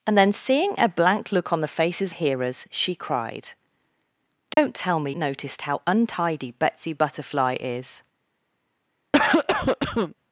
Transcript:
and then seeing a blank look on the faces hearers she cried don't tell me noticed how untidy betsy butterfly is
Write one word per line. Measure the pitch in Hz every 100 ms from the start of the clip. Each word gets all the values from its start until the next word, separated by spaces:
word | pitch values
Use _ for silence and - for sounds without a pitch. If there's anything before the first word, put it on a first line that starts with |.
| -
and | 208
then | 196
seeing | 202 - 269 403 -
a | 190
blank | 170 170 214 -
look | 190 -
on | 165
the | 151
faces | - 165 170 190
hearers | - 156 131 127 127 -
she | - -
cried | 175 - 135 113 - - - _ _ _ _ _ _ _ _ _
don't | - 269
tell | - 190 165
me | 143
noticed | 139 147 135 135 -
how | - 143 -
untidy | 202 233 - 170 156 127
betsy | - 127 - 165
butterfly | 147 147 - 139 147 127 127
is | 127 120 131 - _ _ _ _ _ _ _ _ _ _ _ - - 330 - 339 - - - 233 170 - _